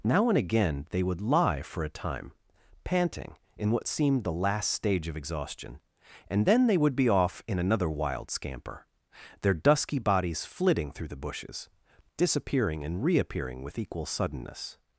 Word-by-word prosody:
Now 220 +5 +4
and 215 - +5
again 80 -11 +1
they 90 - 0
would 90 0 -2
lie 150 +11 +3
for 85 - -6
a 75 - -4
time - - -7 0.5
panting 180 -2 -1 0.2
in 105 - -1
what 120 +2 0
seemed 140 -5 +2
the 90 - -2
last 100 +3 0
stage 95 -6 0
of 80 - -6
exhaustion, 75 -1 -7 0.5
and 100 +3 +1
then 250 +4 +7
they 215 -6 +5
would 150 -4 +3
be 130 -1 +3
off 95 -4 +2
in 100 -5 -1
another 95 0 +2
wild 75 -1 -3
scamper, 65 -2 -7 0.5
their 100 -1 +4
dusky 145 - +3
bodies 95 - +1
flitting 175 - +1
through 80 +1 -9
the 75 - -9
bushes, 65 - -8 0.5
disappearing 135 - +1
and 85 +5 -4
reappearing 65 0 0
with 70 +2 -11
equal - - -5
suddenness. - - -5
95 Hz, 165 wpm, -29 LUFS, -, 0.5 s, then